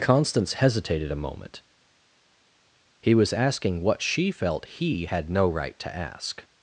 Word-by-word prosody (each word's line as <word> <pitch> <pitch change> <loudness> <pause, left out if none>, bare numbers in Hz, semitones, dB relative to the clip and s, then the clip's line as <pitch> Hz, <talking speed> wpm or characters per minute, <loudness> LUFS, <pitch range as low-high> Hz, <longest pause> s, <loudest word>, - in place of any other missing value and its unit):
Constance 125 - +3
hesitated 110 - +1
a 75 - -5
moment. 65 -3 -10 1.4
He 115 - +5
was 105 -4 +5
asking 115 -9 0
what 105 - +2
she 175 +5 +1
felt 190 - -4
he 150 - -2
had 85 -2 -4
no 95 0 +3
right 80 -5 -4
to - - -9
ask. - - -7
95 Hz, 145 wpm, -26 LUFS, 85-130 Hz, 1.4 s, He